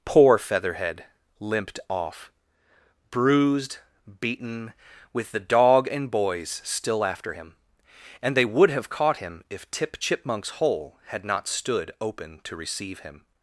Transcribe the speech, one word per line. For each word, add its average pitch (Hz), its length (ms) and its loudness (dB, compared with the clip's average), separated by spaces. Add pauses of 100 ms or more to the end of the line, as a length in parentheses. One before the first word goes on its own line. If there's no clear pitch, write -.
Poor 135 320 10
Featherhead 90 680 -4 (340)
limped 107 400 -6 (100)
off, 87 420 -8 (760)
bruised 139 680 2 (420)
beaten, 117 540 -8 (400)
with 117 180 -6
the 110 80 -4
dog 123 480 4
and 139 220 -6
boys 95 540 -2
still 110 420 -2
after 90 280 -6
him, 82 240 -14 (640)
and 131 140 -2
they 127 100 4
would 143 260 4
have 139 180 -6
caught 151 280 0
him 85 360 -10
if - 200 -12
Tip - 300 -6
Chipmunk's 113 520 -4
hole 139 580 -4
had 98 160 -10
not 101 240 -4
stood 95 440 -4 (100)
open 80 420 -8
to - 120 -12
receive 90 440 -10
him. 73 260 -18 (160)